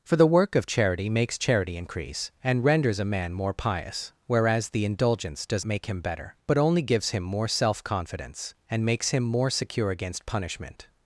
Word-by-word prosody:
"For 170 Hz, -, +2 dB
the 165 Hz, -1 st, +9 dB
work 175 Hz, +5 st, +5 dB
of -, -, +4 dB
charity 95 Hz, -3 st, +1 dB
makes 115 Hz, +2 st, +1 dB
charity 95 Hz, -9 st, +1 dB
increase, 85 Hz, 0 st, -7 dB
and 125 Hz, -2 st, +2 dB
renders 140 Hz, -8 st, +4 dB
a 105 Hz, -, -1 dB
man 95 Hz, -4 st, -3 dB
more 95 Hz, +1 st, -2 dB
pious; -, -, -4 dB
whereas 115 Hz, -2 st, +3 dB
the 110 Hz, -2 st, -1 dB
indulgence 105 Hz, -, -1 dB
does 105 Hz, -3 st, -2 dB
make 105 Hz, -2 st, -3 dB
him 90 Hz, -, -5 dB
better, 80 Hz, -4 st, -7 dB
but 150 Hz, -1 st, +3 dB
only 165 Hz, +4 st, +4 dB
gives 115 Hz, -6 st, +1 dB
him 110 Hz, -5 st, -3 dB
more 100 Hz, +5 st, -2 dB
self 110 Hz, -1 st, +1 dB
confidence, 95 Hz, -6 st, -6 dB
and 110 Hz, 0 st, -1 dB
makes 115 Hz, +1 st, +2 dB
him 135 Hz, -4 st, +1 dB
more 120 Hz, +3 st, +1 dB
secure 115 Hz, -4 st, -1 dB
against 90 Hz, -1 st, -6 dB
punishment. -, -, -7 dB
110 Hz, 190 wpm, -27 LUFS, 95-125 Hz, -, the